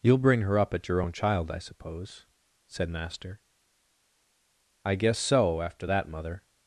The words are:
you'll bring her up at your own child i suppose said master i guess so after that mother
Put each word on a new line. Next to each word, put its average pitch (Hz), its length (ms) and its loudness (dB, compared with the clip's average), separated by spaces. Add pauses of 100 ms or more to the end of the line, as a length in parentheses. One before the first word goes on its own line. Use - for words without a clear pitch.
you'll 123 160 6
bring 127 240 4
her 98 160 2
up 101 160 2
at 90 140 -6
your 90 140 2
own 87 120 -2
child 98 400 -2
i 85 60 -6
suppose - 680 -14 (400)
said 85 240 -6
master 85 520 -10 (1400)
i 98 120 2
guess 113 220 2
so 90 440 2
after 85 240 -8
that 98 220 -2
mother 80 360 -10 (240)